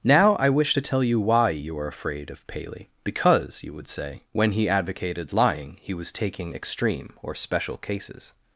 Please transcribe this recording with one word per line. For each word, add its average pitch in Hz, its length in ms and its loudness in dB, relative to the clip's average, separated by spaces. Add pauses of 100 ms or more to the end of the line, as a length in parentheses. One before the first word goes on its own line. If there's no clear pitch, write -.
Now 180 340 6
I 143 120 4
wish 143 240 2
to - 80 2
tell 135 220 0
you 120 160 2
why 110 320 4
you 78 280 -4
are 73 100 -4
afraid 73 420 -8
of - 160 -14
Paley; - 420 -10 (140)
because, - 600 2
you 71 100 -10
would 76 140 -10
say, 71 340 -6 (100)
when 107 200 2
he 107 160 2
advocated 87 640 -2
lying, 85 480 0
he - 120 -8
was 85 200 -4
taking 92 420 -4
extreme - 720 -4
or - 120 -8
special - 440 -2
cases. - 560 -8 (220)